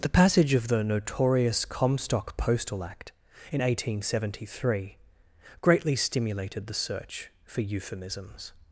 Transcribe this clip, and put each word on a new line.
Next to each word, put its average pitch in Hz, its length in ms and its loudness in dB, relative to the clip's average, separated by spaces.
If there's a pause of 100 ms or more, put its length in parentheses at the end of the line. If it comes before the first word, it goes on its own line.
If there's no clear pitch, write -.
The 147 80 -2
passage 175 460 6
of 117 120 2
the 113 160 2
notorious 117 800 2
Comstock - 720 0
Postal 113 480 0
Act, - 280 -12 (400)
in 135 100 -2
eighteen 120 400 -2
seventy 107 520 -4
three, 98 440 -2 (640)
greatly 165 360 4
stimulated 104 720 -2
the 107 60 -8
search - 580 -8 (120)
for - 180 -6
euphemisms. 98 880 -8 (200)